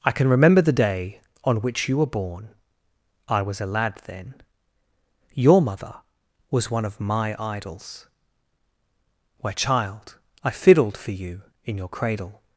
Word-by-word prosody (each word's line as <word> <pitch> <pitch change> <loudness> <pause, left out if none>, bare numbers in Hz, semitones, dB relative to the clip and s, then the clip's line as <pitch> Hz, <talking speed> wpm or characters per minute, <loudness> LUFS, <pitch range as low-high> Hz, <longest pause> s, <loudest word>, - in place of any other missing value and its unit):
I - - +3
can 135 -3 0
remember 155 +9 +7
the 160 -4 +2
day 95 -6 -1 0.2
on 125 -3 +1
which 125 +3 -3
you 130 - 0
were 155 0 +2
born, 100 -3 -8 0.8
I 105 - 0
was 100 0 -7
a 105 - -5
lad 110 +2 -3
then. 95 +8 -15 1.0
Your 160 +9 +7
mother 105 - -6 0.6
was 125 -3 -1
one 115 -1 -3
of 105 0 -10
my 105 +1 -3
idols. 105 -3 -10 1.3
Where, - - -6
child, 110 -6 -2 0.3
I - - -1
fiddled 150 - +6
for - - -9
you 95 -1 -11 0.2
in 110 -4 -6
your 90 -2 -10
cradle. 105 -2 -6
110 Hz, 150 wpm, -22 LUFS, 100-125 Hz, 1.3 s, remember